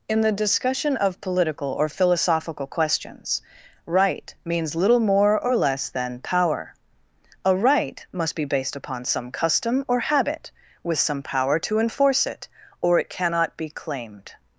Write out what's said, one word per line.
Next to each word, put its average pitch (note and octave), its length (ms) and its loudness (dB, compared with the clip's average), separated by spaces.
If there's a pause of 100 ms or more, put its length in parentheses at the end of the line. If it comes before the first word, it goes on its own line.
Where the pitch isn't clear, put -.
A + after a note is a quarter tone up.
In A3 120 2
the G#3+ 100 4
discussion B3 640 0
of G3 240 0
political D#3+ 520 0
or D3+ 140 2
philosophical E3 760 2
questions, - 760 -4 (460)
"right" F3+ 480 0 (100)
means E3 300 -2
little G3+ 260 4
more G#3 400 4
or B3+ 160 0
less C#3+ 340 0
than B2 320 -6
"power." D#3+ 520 -2 (720)
A F#3+ 100 4
right G3+ 560 0
must E3+ 240 -4
be D3+ 120 -2
based C#3 300 -2
upon B2+ 280 -6
some B2 260 -4
custom A#3 580 0
or B3 120 0
habit - 520 -2 (300)
with E3 180 0
some C#3 220 -2
power C#3 380 0
to G#3+ 200 -2
enforce C4 460 2
it, - 220 -8 (320)
or F3 180 4
it - 120 0
cannot E3+ 480 -2
be D#3+ 100 -6
claimed. A#2 680 -10 (220)